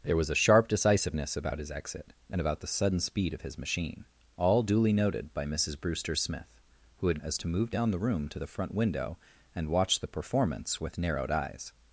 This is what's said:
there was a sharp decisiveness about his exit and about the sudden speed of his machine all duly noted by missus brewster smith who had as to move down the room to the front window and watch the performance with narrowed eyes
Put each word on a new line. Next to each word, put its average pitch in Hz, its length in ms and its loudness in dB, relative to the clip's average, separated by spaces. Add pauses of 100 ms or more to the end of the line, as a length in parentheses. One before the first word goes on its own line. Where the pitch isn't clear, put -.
there 82 140 2
was 76 140 2
a 73 40 0
sharp 113 320 6
decisiveness 87 680 2
about 76 220 -4
his 73 100 -8
exit - 440 -10 (180)
and 90 100 -2
about 76 200 0
the 85 60 -10
sudden 98 320 2
speed 87 360 -2
of - 60 -14
his - 180 -8
machine - 460 -4 (300)
all 98 280 4
duly 107 300 4
noted 104 380 2
by 73 140 -4
missus 76 300 -2
brewster 82 400 -2
smith - 440 -6 (380)
who 98 120 0
had 80 120 0
as 78 180 -6
to 85 100 -4
move 101 200 0
down 113 220 0
the 90 80 -2
room 87 300 -2
to - 100 -10
the 73 80 -6
front - 260 -6
window 85 460 -2 (380)
and 80 100 -2
watch 87 320 2
the - 80 -8
performance 80 720 -2
with 78 200 -6
narrowed 76 340 -2
eyes - 400 -6 (200)